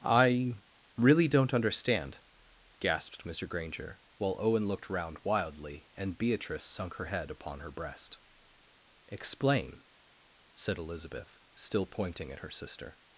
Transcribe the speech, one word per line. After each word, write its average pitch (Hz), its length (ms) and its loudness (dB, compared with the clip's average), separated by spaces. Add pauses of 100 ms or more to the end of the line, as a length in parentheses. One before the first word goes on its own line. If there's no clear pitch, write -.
"I 123 520 6 (420)
really 151 300 8
don't 135 260 6
understand," 107 640 2 (640)
gasped - 440 0
Mister 85 220 -6
Granger, - 560 -8 (160)
while 98 220 0
Owen 110 260 2
looked 101 240 -4
round 85 340 -4
wildly, 76 720 -4
and 98 220 -4
Beatrice 110 460 -2
sunk - 320 -4
her 90 140 -8
head 87 220 -4
upon 73 300 -10
her 78 120 -10
breast. - 480 -10 (920)
"explain," 123 760 0 (720)
said 95 220 0
Elizabeth, 82 600 -10 (160)
still - 320 0
pointing 85 460 -4
at 67 80 -10
her 78 120 -10
sister. - 480 -10 (180)